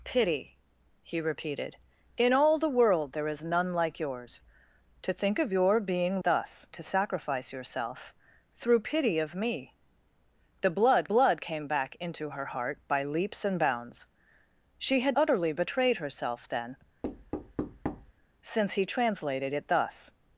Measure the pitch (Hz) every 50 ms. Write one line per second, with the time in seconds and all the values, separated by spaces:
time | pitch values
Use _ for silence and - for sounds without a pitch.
0 | - - - 247 226 180 156 135 - - _ _ _ _ _ _ _ _ _ _
1 | _ - - 165 156 160 147 - - 156 143 127 127 - - - _ _ _ _
2 | _ _ _ - 240 247 254 269 294 311 311 302 311 311 262 247 240 220 185 160
3 | 151 131 - 156 151 151 151 147 156 165 170 175 180 185 175 170 170 165 156 -
4 | 160 143 127 123 123 120 - - _ - _ _ _ _ _ _ _ _ _ _
5 | - - 185 - 208 196 208 - 311 214 190 185 185 190 208 226 208 180 180 180
6 | 175 180 196 190 - 180 156 120 - - - - - _ - - 160 - - 190
7 | 202 208 196 170 - - 139 127 120 - - 131 127 - - 135 120 117 131 -
8 | - - _ _ _ _ _ _ _ _ _ - - 233 240 226 220 - - 320
9 | 277 226 170 156 156 151 165 185 214 240 208 139 127 - _ _ _ _ _ _
10 | _ _ _ _ _ _ _ _ _ _ _ _ - 190 160 196 220 254 254 185
11 | 156 - 202 233 269 226 175 156 - - 160 151 151 139 151 143 135 - - -
12 | 180 175 160 - 160 143 143 143 139 - - 131 120 131 143 - _ _ 143 139
13 | 139 143 147 165 185 214 - - - 202 190 170 160 143 123 120 120 120 - -
14 | - _ _ _ _ _ _ _ _ _ _ _ _ _ _ _ - - 269 262
15 | 233 277 240 277 311 302 269 190 170 160 147 156 180 - - 262 254 254 233 185
16 | 160 143 - - 147 120 120 - - - - 120 117 120 131 _ - _ _ _
17 | - - - - - - - - - - - - - - - - - - - -
18 | - - _ _ _ _ _ _ - - - 220 208 190 - 202 190 180 - 254
19 | 240 233 202 - 156 147 135 135 135 135 143 143 - - 175 156 117 101 - -
20 | - - _ _ _ _ _